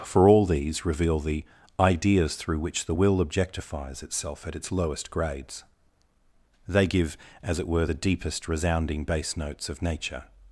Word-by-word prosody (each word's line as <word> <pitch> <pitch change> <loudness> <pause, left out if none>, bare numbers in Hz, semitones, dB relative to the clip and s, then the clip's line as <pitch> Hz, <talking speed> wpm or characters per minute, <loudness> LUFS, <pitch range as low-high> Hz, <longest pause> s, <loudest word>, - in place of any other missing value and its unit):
For 95 +1 +6
all 105 0 +9
these 80 -1 -1
reveal 85 -1 +1
the 75 +1 -3 0.4
Ideas 95 -2 +4
through 80 - -3
which 85 +3 -3
the - - -2
will 95 +2 +4
objectifies 75 -6 -5
itself 75 - -5
at - - -8
its - - -7
lowest 85 -6 -3
grades, 75 -5 -5 1.0
they 100 +1 +5
give, 85 -4 0 0.3
as - - -3
it - - -4
were, 85 -1 +2
the - - 0
deepest 95 -3 -2
resounding 80 -2 -1
bass 80 +1 -2
notes 75 -2 -6
of - - -9
nature. 85 -3 -4
85 Hz, 160 wpm, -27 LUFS, 75-90 Hz, 1.0 s, all